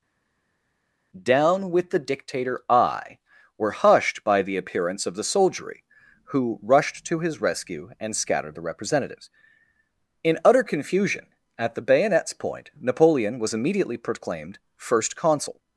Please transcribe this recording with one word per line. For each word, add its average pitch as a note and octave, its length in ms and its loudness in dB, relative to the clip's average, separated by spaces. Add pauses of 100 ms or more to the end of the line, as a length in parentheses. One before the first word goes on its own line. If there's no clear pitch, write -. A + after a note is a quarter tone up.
(1200)
Down D#3 520 2
with F3+ 180 -2
the F#3+ 80 -2
Dictator C3 720 -6
I" G#2+ 480 2 (400)
were G#2 140 -2
hushed - 520 4
by G2+ 200 4
the F#2+ 140 -4
appearance F#2 500 -4
of F2+ 80 -8
the G#2 80 -8
soldiery, - 600 -2 (420)
who B2 360 -2
rushed C3+ 440 2
to E3 140 -2
his D#3+ 220 -4
rescue F2 480 -4 (100)
and A2 160 -8
scattered D2+ 400 -4
the E2 80 -14
Representatives G2+ 680 -6 (920)
in E3 220 2
utter A#3 200 6
confusion, F3 640 -2 (320)
at A#2 140 -4
the - 80 -8
bayonet's D#3+ 520 2
point - 440 -8
Napoleon B2+ 640 2
was A2 140 -2
immediately A#2+ 420 -2
proclaimed E2+ 640 -8 (160)
First - 400 0
Consul. - 460 -2 (160)